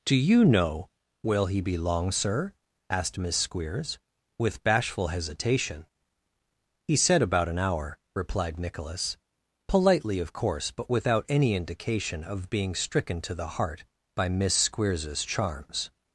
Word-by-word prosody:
'Do 135 Hz, -, +4 dB
you 205 Hz, -, +7 dB
know 85 Hz, -, +4 dB, 0.3 s
will 105 Hz, -2 st, +2 dB
he 100 Hz, +1 st, -1 dB
be 90 Hz, -1 st, -2 dB
long, 85 Hz, +2 st, -1 dB
sir?' 145 Hz, -, 0 dB, 0.4 s
asked 95 Hz, 0 st, -2 dB
Miss 90 Hz, -3 st, -1 dB
Squeers, 80 Hz, -4 st, -2 dB, 0.4 s
with -, -, -1 dB
bashful -, -, +2 dB
hesitation. 80 Hz, -, -2 dB, 1.0 s
'He 150 Hz, -, +3 dB
said 175 Hz, +5 st, +6 dB
about 90 Hz, -2 st, +2 dB
an 85 Hz, +1 st, -4 dB
hour,' 85 Hz, -6 st, -2 dB, 0.2 s
replied 85 Hz, -2 st, -4 dB
Nicholas 90 Hz, 0 st, -4 dB, 0.5 s
politely 185 Hz, -, +4 dB
of 85 Hz, -, -6 dB
course, -, -, -2 dB
but -, -, -9 dB
without 115 Hz, -2 st, +2 dB
any 145 Hz, -5 st, +4 dB
indication 90 Hz, 0 st, -3 dB
of 95 Hz, +2 st, -8 dB
being 95 Hz, -3 st, -2 dB
stricken 85 Hz, 0 st, -1 dB
to -, -, -6 dB
the -, -, -8 dB
heart -, -, -3 dB, 0.3 s
by 95 Hz, -, 0 dB
Miss 95 Hz, 0 st, +1 dB
Squeers's 85 Hz, -6 st, +1 dB
charms. -, -, -3 dB
95 Hz, 140 wpm, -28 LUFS, 85-110 Hz, 1.0 s, you